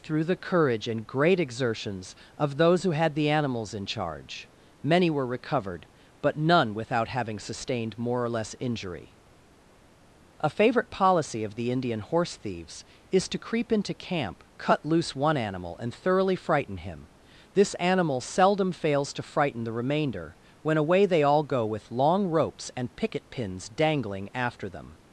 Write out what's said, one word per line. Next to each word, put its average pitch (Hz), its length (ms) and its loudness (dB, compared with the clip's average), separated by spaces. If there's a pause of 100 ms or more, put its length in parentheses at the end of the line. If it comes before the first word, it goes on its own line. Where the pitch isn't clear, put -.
Through 156 200 0
the 175 140 0
courage 135 500 2
and 113 180 -4
great 160 340 4
exertions 117 760 -4 (200)
of 139 220 -2
those 170 240 6
who 185 100 2
had 156 220 2
the 147 160 2
animals 127 460 0
in 98 100 -4
charge, 82 600 -6 (340)
many 170 300 4
were 139 160 0
recovered, 117 600 -4 (360)
but 143 140 2
none 151 360 4
without 113 340 -2
having 110 300 -4
sustained 113 640 -6
more 120 240 -2
or 120 60 -2
less 113 300 -4
injury. 98 580 -6 (1200)
A 156 100 0
favorite 226 400 2
policy 175 540 2
of 104 100 -6
the 117 160 -4
Indian 123 300 -2
horse 165 360 -2
thieves 85 480 -10 (280)
is 185 180 2
to 190 80 -6
creep - 340 -4
into 208 220 0
camp, 139 500 -6 (140)
cut - 260 2
loose 160 320 0
one 147 220 2
animal 92 400 -4
and 120 160 -6
thoroughly 190 420 0
frighten 147 440 -2
him. 80 340 -12 (420)
This 196 220 2
animal 175 460 2
seldom 190 500 2
fails 143 420 0
to - 100 -8
frighten 127 420 0
the 113 80 -6
remainder, 120 640 -4 (240)
when 156 160 0
away 175 300 4
they 170 160 4
all 147 200 4
go 135 220 0
with 107 260 -6
long 160 360 2
ropes 156 500 -2
and 127 180 -6
picket - 360 -6
pins 92 360 -8
dangling 107 680 -2
after 123 360 -4
them. 76 300 -16 (140)